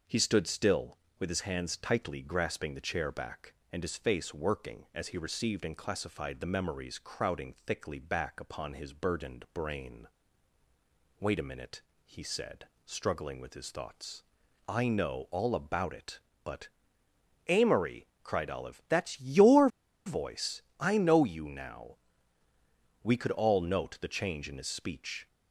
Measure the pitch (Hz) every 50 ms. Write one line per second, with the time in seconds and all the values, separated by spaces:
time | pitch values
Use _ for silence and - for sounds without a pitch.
0 | _ _ - 113 - - 117 107 87 - - - - 104 90 71 64 60 - _
1 | _ _ _ _ 95 82 85 - - 101 92 90 87 85 - - - - 120 120
2 | - - 71 69 67 71 82 90 85 76 - - 82 78 69 69 - - - 90
3 | 78 71 69 - 64 58 60 _ - - _ _ _ _ - 90 82 85 - -
4 | _ 120 104 82 73 - - 73 73 95 107 - - 67 57 - - _ - 82
5 | - - - 87 78 - - - 120 113 104 90 - 80 78 - - - 95 -
6 | - 85 - - 76 71 71 67 80 87 95 95 92 85 71 67 65 62 - -
7 | _ - - - 113 95 87 - 71 65 - - _ - 107 - - - 76 69
8 | 76 82 - 85 76 67 _ - - _ - - 78 73 69 67 76 69 69 73
9 | - 92 87 78 71 65 64 60 - _ _ 85 78 76 73 69 65 64 60 58
10 | 58 - _ _ _ _ _ _ _ _ _ _ _ _ _ _ _ _ _ _
11 | _ _ _ _ 98 104 107 82 73 67 65 64 62 - - - _ _ _ _
12 | _ _ - 98 - - - - 57 - - - - _ _ _ _ - - -
13 | - 107 87 - 80 71 67 64 65 69 - - 64 - - - 62 - - _
14 | - - - - _ _ _ _ _ _ _ _ _ - 98 117 123 123 110 98
15 | 87 71 64 65 69 _ - 92 107 123 110 80 71 73 - 117 95 82 64 57
16 | - - - - _ _ _ _ _ 78 71 - - - _ _ _ _ _ _
17 | _ _ _ _ _ _ _ _ _ - 175 208 240 220 151 104 85 69 60 58
18 | - _ _ _ _ - - 87 78 73 67 64 64 62 62 - _ _ 160 170
19 | - - - - 131 127 139 180 196 233 269 294 285 254 - _ _ _ _ _
20 | _ - - - - - - - - - - - _ _ _ - 151 185 208 220
21 | 185 165 160 165 147 98 80 80 76 73 71 69 67 62 58 60 58 58 - _
22 | _ _ _ _ _ _ _ _ _ _ _ _ _ _ _ _ _ _ _ _
23 | - 104 123 120 - - - - 110 110 104 95 87 85 95 90 73 - - -
24 | - 85 - - 101 98 82 73 71 71 71 67 - - - - _ 101 76 67
25 | - - - - - _ _ _ _ _